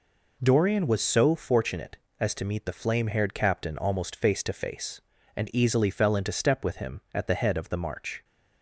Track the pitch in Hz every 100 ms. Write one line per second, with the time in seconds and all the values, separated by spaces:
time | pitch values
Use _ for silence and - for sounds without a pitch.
0 | _ _ _ _ 127 135 185 214 156 110
1 | - 117 135 165 - 120 - 85 - -
2 | _ _ 107 - 98 107 - - 113 117
3 | 113 107 101 - 101 92 80 78 98 95
4 | 87 - 110 95 - - - - - -
5 | _ _ _ - 110 123 120 120 104 -
6 | 107 101 98 - 147 135 92 - 65 65
7 | _ - - 90 113 82 80 87 82 65
8 | - - _ _ _ _